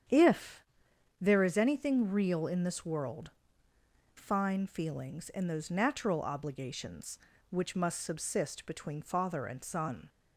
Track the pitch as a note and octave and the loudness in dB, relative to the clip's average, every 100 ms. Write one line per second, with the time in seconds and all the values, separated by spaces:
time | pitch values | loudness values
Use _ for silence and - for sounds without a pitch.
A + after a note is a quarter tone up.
0 | _ D4 E4+ G3 - - _ _ _ _ | _ 8 8 8 -4 -20 _ _ _ _
1 | _ _ F#3 G3+ F#3 G3+ A#3 D4 D4 C4 | _ _ 4 6 6 4 2 2 2 2
2 | G#3 G3+ F#3+ E3+ D#3 F3+ F3 - E3+ D#3 | 2 2 2 0 0 0 -2 -4 -4 -4
3 | C3 A2+ - _ _ _ _ _ _ _ | -4 -8 -14 _ _ _ _ _ _ _
4 | _ - - G3 G3 F#3+ F#3+ - D#3+ C#3 | _ -20 -2 0 2 0 -2 -4 -4 -4
5 | C3 D#3 - - F3+ D#3+ D3+ F3 B3 - | -8 -10 -8 -4 -2 -2 -2 0 0 0
6 | A3 D#3+ B2+ C#3+ D3 C3+ C3 - - E2+ | 0 0 -2 -4 -6 -6 -8 -8 -10 -12
7 | - - - _ _ F3+ F3+ F#3 F3 - | -14 -16 -20 _ _ -4 -2 0 0 -2
8 | - D#3+ - - D3 - - D#3+ - D3+ | -6 -6 -2 -2 -2 -6 -12 -10 -8 -10
9 | - F3+ F#3 E3 G#2 C3+ - F3 D#3 G#2+ | -2 -2 0 -4 -6 -10 -8 -6 -4 -8
10 | D3+ _ _ | -14 _ _